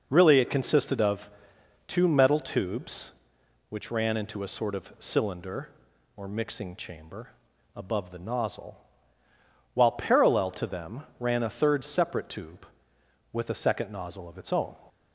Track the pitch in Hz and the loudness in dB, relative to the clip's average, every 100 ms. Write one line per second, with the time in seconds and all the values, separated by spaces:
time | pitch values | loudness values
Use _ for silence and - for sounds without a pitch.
0 | _ 147 175 139 120 135 - 151 - 120 | _ 6 8 8 4 0 2 2 2 0
1 | 104 101 - - - _ _ _ - - | 2 0 -8 -20 -20 _ _ _ -4 2
2 | 175 143 131 147 - 127 92 110 - - | 4 6 6 4 0 -2 0 -4 -8 -12
3 | - _ _ _ _ _ _ 107 - 113 | -14 _ _ _ _ _ _ -12 -4 0
4 | 113 110 104 101 98 - 107 98 - - | 0 0 -4 -6 -8 -4 -4 -4 -8 -16
5 | - 143 107 90 92 107 143 _ _ _ | -2 0 0 -4 -8 -8 -10 _ _ _
6 | _ - 98 104 113 - 95 90 - 80 | _ -14 -8 -6 -6 -6 -8 -10 -14 -14
7 | 80 98 123 _ _ _ _ - 95 110 | -14 -16 -16 _ _ _ _ -16 -4 -4
8 | 92 87 95 123 110 - - - _ _ | -4 -12 -6 -4 -4 -6 -14 -18 _ _
9 | _ _ _ _ _ _ _ - 120 - | _ _ _ _ _ _ _ 4 4 4
10 | - 262 220 113 95 - 107 90 82 123 | 2 6 6 4 0 -4 -6 -4 -8 -12
11 | - _ 120 120 117 - 151 143 - - | -14 _ -2 0 -2 2 2 2 0 0
12 | 170 120 - - 80 85 - _ _ _ | 0 -2 -6 -12 -12 -16 -20 _ _ _
13 | _ _ _ 117 117 110 127 - 104 104 | _ _ _ -6 -4 0 0 0 -4 -6
14 | 87 95 87 85 - 180 98 - - _ | -8 -10 -12 -12 -2 -2 -2 -10 -20 _
15 | _ | _